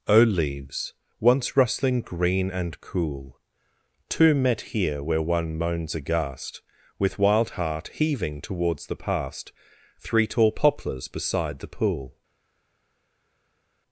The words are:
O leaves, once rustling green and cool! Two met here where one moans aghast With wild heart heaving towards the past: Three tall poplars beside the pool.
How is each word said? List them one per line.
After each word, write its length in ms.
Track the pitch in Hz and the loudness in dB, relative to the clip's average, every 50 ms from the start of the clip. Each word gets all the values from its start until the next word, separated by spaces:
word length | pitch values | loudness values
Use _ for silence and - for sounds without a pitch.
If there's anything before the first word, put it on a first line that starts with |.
| _ | _
O 160 | - 104 113 120 | 6 6 6 6
leaves, 720 | 117 101 87 78 71 69 69 67 69 - - - - _ _ _ _ _ _ | 6 4 2 0 0 -2 -6 -10 -10 -10 -12 -12 -12 _ _ _ _ _ _
once 380 | 107 117 127 139 - - - | 4 4 4 4 -2 0 2
rustling 440 | 139 127 117 - - - 131 127 123 | 2 2 2 0 -2 0 0 0 0
green 480 | 113 - 90 85 87 90 92 95 92 95 | -2 -4 -2 0 2 2 2 2 0 0
and 300 | - 92 87 85 76 _ | -2 -2 -4 -4 -6 _
cool! 600 | - - - 92 85 78 71 67 67 67 - _ _ _ _ _ _ _ _ _ _ _ _ _ _ | -16 -4 -2 0 0 0 -2 -6 -10 -12 -16 _ _ _ _ _ _ _ _ _ _ _ _ _ _
Two 260 | _ - - 160 160 147 | _ 2 4 6 6 6
met 280 | 139 127 127 117 - - - | 4 2 2 0 0 -4 -4
here 320 | - 107 92 78 73 71 71 | -2 0 0 0 0 -2 0
where 180 | 78 80 80 | 0 0 0
one 360 | 80 80 85 85 82 80 80 | 2 2 0 0 0 -2 -2
moans 360 | 80 85 85 85 85 82 76 - | -2 -2 0 0 -2 -4 -4 -6
aghast 680 | 80 69 - 82 82 78 69 65 - - - - - _ _ _ _ _ _ _ | -6 -2 0 0 0 0 -2 -6 -10 -14 -14 -16 -18 _ _ _ _ _ _ _
With 220 | _ 98 95 - - | _ -2 -2 2 2
wild 320 | 98 101 104 110 117 - | 2 4 4 4 0 0
heart 380 | - - 85 80 78 78 - - | -2 -4 -2 -2 -2 -4 -6 -10
heaving 520 | - - 156 160 147 113 95 78 76 73 | -2 -2 0 0 0 -2 -2 -4 -4 -6
towards 460 | - - 95 87 87 85 82 76 - | -8 -6 -4 0 0 0 0 -2 -4
the 80 | - 87 | -8 -8
past: 560 | - - 104 95 80 69 65 - - - - _ _ _ _ _ _ _ _ _ _ | -6 -2 -2 -2 -2 -2 -6 -8 -12 -16 -16 _ _ _ _ _ _ _ _ _ _
Three 260 | - - - 113 110 | -8 0 2 2 2
tall 280 | 107 - 120 113 110 - | 2 2 2 2 2 2
poplars 560 | - - 151 - - - - 67 65 - - | 2 2 2 2 0 -6 -6 -6 -6 -10 -10
beside 500 | - - - - - 92 82 76 71 67 | -8 -8 -6 -2 -2 -2 -2 -2 -6 -8
the 80 | - | -10
pool. 500 | - - - 113 104 87 71 67 64 - _ _ _ _ _ _ _ _ _ _ _ _ _ _ _ _ _ _ _ _ _ _ _ _ _ _ _ _ _ _ _ _ _ _ _ | -12 -4 -2 0 0 0 -2 -6 -10 -14 _ _ _ _ _ _ _ _ _ _ _ _ _ _ _ _ _ _ _ _ _ _ _ _ _ _ _ _ _ _ _ _ _ _ _